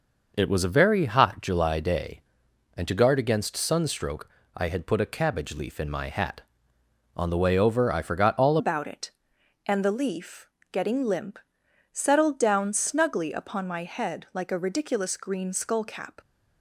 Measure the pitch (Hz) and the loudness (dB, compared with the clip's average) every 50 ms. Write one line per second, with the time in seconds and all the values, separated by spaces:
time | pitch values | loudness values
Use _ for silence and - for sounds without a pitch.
0 | _ _ _ _ _ _ _ - 98 - 98 92 90 90 92 139 175 208 220 196 | _ _ _ _ _ _ _ -2 0 2 2 0 0 2 4 4 4 6 4 2
1 | 160 117 98 135 123 104 - - - - 90 85 82 80 78 80 78 87 87 76 | 0 2 4 4 4 4 2 -8 -4 -2 0 2 2 2 0 0 0 0 -2 -2
2 | 76 - - - _ _ _ _ _ _ _ _ _ _ _ - 87 - 95 95 | -2 -6 -14 -18 _ _ _ _ _ _ _ _ _ _ _ -6 -4 -4 2 4
3 | 120 127 143 135 117 120 113 104 101 - - - - - 160 170 165 139 - - | 4 4 4 2 2 0 0 0 0 -4 -6 -6 -2 0 0 0 0 -2 -4 -4
4 | - 71 73 73 - _ _ _ _ _ _ - 90 85 87 90 80 - 113 104 | -6 -6 -6 -8 -10 _ _ _ _ _ _ -4 -4 -2 -2 -4 -2 0 0 0
5 | 110 - - - 160 156 113 85 73 - - 76 71 - - - 78 73 71 71 | 0 -4 -2 -2 -2 -2 0 -4 -8 -6 -8 -8 -8 -8 -6 -6 -6 -4 -4 -6
6 | 67 67 - - 92 76 - - _ _ _ _ _ _ _ _ _ _ _ _ | -6 -6 -4 -4 -4 -4 -6 -14 _ _ _ _ _ _ _ _ _ _ _ _
7 | _ _ _ 82 87 85 85 85 92 92 92 92 101 113 107 123 123 117 82 82 | _ _ _ -4 -2 0 2 2 4 4 4 6 4 4 4 2 2 2 0 -2
8 | 80 - 87 85 101 110 - - 131 143 156 160 - - 165 151 147 - - _ | -2 -4 0 2 2 2 4 4 4 4 4 2 2 0 -2 -2 -6 -8 -12 _
9 | - - _ _ _ _ _ _ _ _ _ _ _ - 202 202 190 202 202 240 | -16 -16 _ _ _ _ _ _ _ _ _ _ _ -2 0 2 2 0 0 0
10 | 285 247 170 160 180 - - - - _ _ _ _ _ - 190 185 202 233 277 | -2 -2 -2 -6 -10 -14 -20 -20 -20 _ _ _ _ _ -4 -4 -2 0 -2 0
11 | 269 220 185 156 - 196 - - _ _ _ _ _ _ _ _ _ _ _ - | 0 0 -2 -2 -4 -10 -14 -16 _ _ _ _ _ _ _ _ _ _ _ -2
12 | - - 277 302 311 311 277 - 240 214 202 196 196 202 208 - - - - 294 | 2 4 6 6 6 2 2 2 2 4 4 2 0 0 -2 -2 -2 0 2 2
13 | 330 311 - 190 165 151 - - - - - 196 190 180 175 170 170 - - - | 0 2 0 -2 -4 -2 -4 -8 -8 -6 -6 -6 -4 -4 -6 -6 -8 -8 -6 -4
14 | 233 180 160 - - _ _ 185 180 - 190 175 175 190 190 311 302 - 262 208 | -4 -4 -4 -8 -12 _ _ -6 -4 -2 -4 -2 -2 -2 -2 -2 -2 -2 -2 -2
15 | 185 180 - - - 196 196 185 190 185 185 - - - 233 220 214 - - - | -2 -4 -4 -8 -6 -6 -6 -4 -4 -4 -4 -6 -4 -2 -2 -2 -2 -6 -10 -12
16 | 160 - _ - _ _ _ _ _ _ _ _ | -14 -14 _ -20 _ _ _ _ _ _ _ _